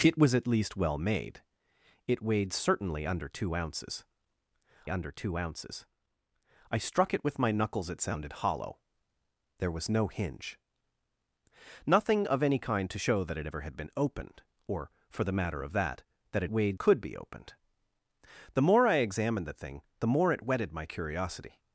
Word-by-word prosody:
It 160 Hz, 0 st, +7 dB
was 150 Hz, -5 st, +7 dB
at 125 Hz, -1 st, +2 dB
least 110 Hz, -5 st, +1 dB
well 80 Hz, -6 st, +1 dB
made. 95 Hz, +6 st, -2 dB, 0.7 s
It 125 Hz, -2 st, +1 dB
weighed 105 Hz, -4 st, +1 dB
certainly 80 Hz, -7 st, +1 dB
under 80 Hz, -4 st, -3 dB
two 80 Hz, -, -4 dB
ounces 80 Hz, -3 st, -4 dB, 0.9 s
under 85 Hz, -6 st, -4 dB
two 95 Hz, +1 st, -5 dB
ounces. 85 Hz, -3 st, -6 dB, 0.9 s
I -, -, 0 dB
struck 185 Hz, -, +2 dB
it -, -, 0 dB
with 145 Hz, -1 st, -1 dB
my 120 Hz, -4 st, +3 dB
knuckles; 105 Hz, -2 st, -1 dB
it -, -, -7 dB
sounded 75 Hz, -1 st, -4 dB
hollow. -, -, -2 dB, 0.8 s
There 90 Hz, -, 0 dB
was 80 Hz, -1 st, -4 dB
no 110 Hz, -1 st, +2 dB
hinge; -, -, -6 dB, 1.3 s
nothing 205 Hz, -, +5 dB
of 135 Hz, +1 st, +2 dB
any 140 Hz, -2 st, +4 dB
kind 100 Hz, -6 st, -1 dB
to 105 Hz, 0 st, -4 dB
show 105 Hz, -6 st, +3 dB
that 85 Hz, -2 st, -6 dB
it 75 Hz, -, -5 dB
ever 80 Hz, -1 st, -6 dB
had 75 Hz, +1 st, -11 dB
been 80 Hz, 0 st, -9 dB
opened, 140 Hz, -1 st, -3 dB, 0.3 s
or, -, -, -4 dB, 0.2 s
for -, -, -1 dB
the 95 Hz, 0 st, -1 dB
matter 85 Hz, -7 st, -1 dB
of 70 Hz, -, -9 dB
that, -, -, 0 dB, 0.3 s
that -, -, 0 dB
it -, -, -3 dB
weighed 105 Hz, -3 st, +1 dB
could -, -, +6 dB
be -, -, -9 dB
opened. -, -, -15 dB, 1.0 s
The 135 Hz, -, +3 dB
more 225 Hz, -, +8 dB
I 210 Hz, -, +6 dB
examined 110 Hz, -, +1 dB
the 70 Hz, -, -8 dB
thing, 70 Hz, +1 st, -12 dB, 0.2 s
the 115 Hz, +1 st, +3 dB
more 170 Hz, +3 st, +5 dB
it 120 Hz, -, -4 dB
whetted 115 Hz, -, 0 dB
my 80 Hz, -1 st, -6 dB
curiosity. 85 Hz, +2 st, -6 dB
100 Hz, 175 wpm, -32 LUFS, 85-125 Hz, 1.3 s, more